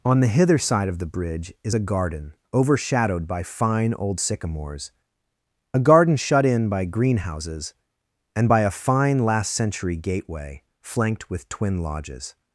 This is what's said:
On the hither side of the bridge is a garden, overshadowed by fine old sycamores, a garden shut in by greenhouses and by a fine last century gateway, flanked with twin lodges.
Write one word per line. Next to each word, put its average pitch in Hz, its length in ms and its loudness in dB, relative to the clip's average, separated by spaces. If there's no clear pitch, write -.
On 127 160 4
the 123 80 4
hither 160 300 4
side 101 320 0
of 87 80 -4
the 87 140 -6
bridge 85 420 -6
is 110 120 -2
a 113 60 2
garden, 90 540 -2
overshadowed 120 760 2
by 87 160 -4
fine 113 520 0
old 101 260 -4
sycamores, 76 720 -6
a 131 60 2
garden 160 380 6
shut 139 280 2
in 117 240 2
by 95 160 -2
greenhouses 85 880 -4
and 117 120 2
by 113 140 4
a 101 180 0
fine 135 460 2
last 110 300 0
century 98 420 -2
gateway, 80 680 -8
flanked 110 480 -4
with 90 180 -6
twin 95 340 -4
lodges. 76 540 -8